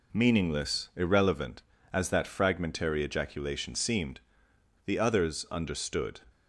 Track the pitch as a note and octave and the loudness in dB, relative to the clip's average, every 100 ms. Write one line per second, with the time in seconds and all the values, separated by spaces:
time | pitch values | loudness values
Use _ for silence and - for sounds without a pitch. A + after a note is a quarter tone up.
0 | _ G#2+ A#2+ A2+ F2 D2 D2 - - - | _ 2 4 6 4 0 -2 -4 -6 -4
1 | F2 G2 F#2+ D2 C2 - _ _ _ F#2+ | 4 4 4 2 -6 -10 _ _ _ -2
2 | F2+ F#2 D2 - F#2+ F2+ E2+ D2+ E2 D2+ | 0 0 -2 0 0 2 -4 -2 -2 0
3 | C#2+ D#2 C#2+ D2 C#2+ C#2 - B1 - A2+ | -2 -4 -4 -6 -6 -6 -6 -4 -2 -2
4 | C#2+ C2+ _ _ _ _ _ _ - G2 | -2 -8 _ _ _ _ _ _ -4 0
5 | A2+ A2 E2 D2 - F2 D2+ C#2+ - E2+ | 4 4 2 -2 -6 -6 -4 -4 -4 -4
6 | A1+ - - _ | -4 -8 -20 _